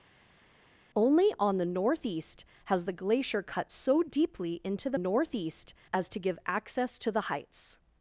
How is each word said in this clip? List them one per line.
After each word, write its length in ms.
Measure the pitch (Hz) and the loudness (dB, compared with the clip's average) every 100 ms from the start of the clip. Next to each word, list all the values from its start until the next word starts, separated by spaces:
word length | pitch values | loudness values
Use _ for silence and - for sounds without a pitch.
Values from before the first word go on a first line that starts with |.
| _ _ _ _ _ _ _ _ _ | _ _ _ _ _ _ _ _ _
Only 380 | 208 233 311 403 - | 2 6 6 6 4
on 180 | 202 190 | 0 2
the 80 | |
northeast 800 | 175 180 208 320 233 160 - - - _ | 0 0 0 0 -2 -4 -4 -8 -12 _
has 220 | - 185 | 0 0
the 80 | 175 | 0
glacier 500 | 175 185 247 262 208 | -4 0 2 2 -2
cut 300 | - - - | -2 -6 -4
so 300 | - - 294 | -2 2 2
deeply 580 | 339 277 330 - 170 170 | 2 0 0 -2 -6 -4
into 260 | 196 196 269 | -4 -4 -2
the 80 | |
northeast 800 | 233 180 214 320 226 160 - - - _ | -2 0 0 0 -4 -4 -6 -8 -14 _
as 160 | 185 180 | -2 0
to 80 | 202 | -2
give 200 | 185 170 - | -2 -2 -4
access 500 | 196 - - 247 - | -4 -2 -2 -2 -2
to 120 | 233 | -2
the 120 | 208 | -2
heights. 560 | - 147 - - - - _ _ | -2 -6 -6 -6 -6 -8 _ _